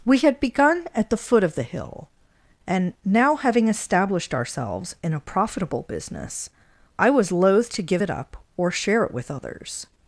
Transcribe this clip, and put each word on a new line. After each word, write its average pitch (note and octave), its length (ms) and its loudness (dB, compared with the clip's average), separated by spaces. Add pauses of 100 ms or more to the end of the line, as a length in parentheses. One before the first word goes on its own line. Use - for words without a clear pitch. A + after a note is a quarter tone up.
We C4 160 4
had C#4+ 200 4
begun D4 460 2 (100)
at - 160 0
the A3+ 60 2
foot A3+ 260 2
of D#3+ 100 0
the C3 100 -4
hill, - 460 -12 (580)
and F#3 260 0 (120)
now A#3+ 300 4
having A#3+ 320 2
established G3 680 0
ourselves A#2+ 720 -6
in D#3+ 100 -2
a D3+ 60 -4
profitable F#3 680 -4
business, - 640 -10 (480)
I A3+ 140 4
was A3 200 2
loath G3 380 4
to - 140 -6
give F3 200 0
it F#3+ 100 -2
up - 260 -8 (180)
or F3+ 160 0
share G#3 320 0
it - 100 -2
with A#2+ 160 -8
others. - 600 -12 (180)